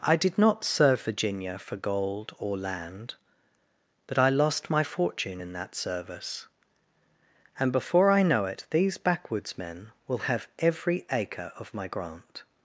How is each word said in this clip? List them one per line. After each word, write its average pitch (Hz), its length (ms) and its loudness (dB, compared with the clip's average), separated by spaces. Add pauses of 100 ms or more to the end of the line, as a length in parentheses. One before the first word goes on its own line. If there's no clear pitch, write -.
I 160 120 6
did 175 220 2
not 214 260 6
serve 135 380 4
Virginia 98 560 -2
for - 180 -8
gold 101 640 -2
or 101 200 -4
land, 95 580 -8 (920)
but 131 100 -2
I 131 120 6
lost 147 400 0
my 156 120 2
fortune 95 640 -4
in 90 140 -10
that 90 200 -8
service, 90 720 -8 (1080)
and 131 140 2
before 175 380 4
I 196 120 6
know 123 240 4
it 95 240 -8
these 185 280 2
backwoodsmen 101 920 -4 (140)
will 127 120 -2
have 117 300 -2 (100)
every 170 520 0
acre 98 480 -4
of - 160 -12
my 95 140 -6
grant. 87 560 -10 (200)